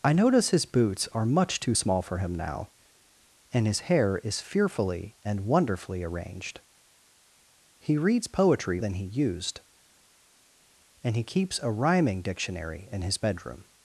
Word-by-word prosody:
I 140 - +5
notice 240 +5 +6
his 180 -4 +4
boots 110 -6 +1
are 115 -1 0
much 175 +8 +3
too 120 - 0
small 95 -4 +2
for 90 -1 -6
him 90 -2 -3
now, 85 -3 -6 0.8
and 120 -3 +2
his 105 -1 +1
hair 100 - +2
is 105 -2 -3
fearfully 110 - -2
and 100 -1 -4
wonderfully 95 - 0
arranged. 85 +1 -9 1.2
He 150 - +1
reads 215 +9 +2
poetry 145 - +2
than 100 -1 -4
he 95 +1 -6
used, 95 -4 -2 1.4
and 120 -2 -1
he 120 - +1
keeps 185 +11 -1
a 120 - -2
rhyming 135 - +2
dictionary 90 -1 -6
in 100 -3 -6
his 95 +2 0
bedroom. 85 - -5
105 Hz, 145 wpm, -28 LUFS, 95-150 Hz, 1.4 s, notice